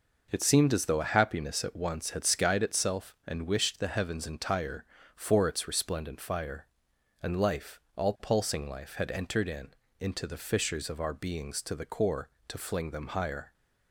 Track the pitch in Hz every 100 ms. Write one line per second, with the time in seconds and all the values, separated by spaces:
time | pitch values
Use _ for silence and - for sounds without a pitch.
0 | _ _ _ 101 - 143 147 107 - 78
1 | 78 107 110 85 73 - - 82 85 80
2 | - 80 - - 87 98 110 - 101 95
3 | - _ - 82 82 104 - - 95 110
4 | 87 82 82 80 - 95 76 73 - -
5 | - - - 107 87 - - - - 82
6 | 78 69 - 87 76 71 - _ _ _
7 | _ _ 87 90 101 78 - - _ -
8 | 95 107 - 107 - 80 71 67 73 -
9 | 87 - 90 113 87 73 67 _ _ _
10 | 95 - 82 - - 101 - 80 - 78
11 | 80 76 95 82 71 - - 78 80 -
12 | 104 71 - _ - - - 92 80 76
13 | 73 95 85 69 - _ _ _ _